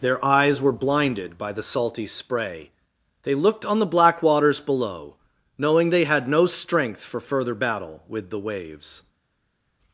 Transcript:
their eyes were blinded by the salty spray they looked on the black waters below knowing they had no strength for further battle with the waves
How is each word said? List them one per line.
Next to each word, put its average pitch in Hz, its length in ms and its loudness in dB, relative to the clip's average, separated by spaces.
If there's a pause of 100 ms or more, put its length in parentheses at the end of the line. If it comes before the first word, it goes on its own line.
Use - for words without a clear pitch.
their 127 240 0
eyes 139 340 4
were 135 120 4
blinded 123 680 -2
by 104 160 -6
the 104 100 -6
salty 117 440 -2
spray 95 640 -6 (500)
they 139 140 -2
looked 196 300 0
on 208 120 0
the 220 80 2
black 170 380 4
waters 147 360 4
below 98 560 -4 (420)
knowing 160 340 2
they 175 140 4
had 143 220 0
no 156 200 4
strength 151 560 -2
for - 160 -10
further 127 340 -4
battle 101 540 -6
with 104 240 -8
the 104 80 -6
waves 90 640 -10 (920)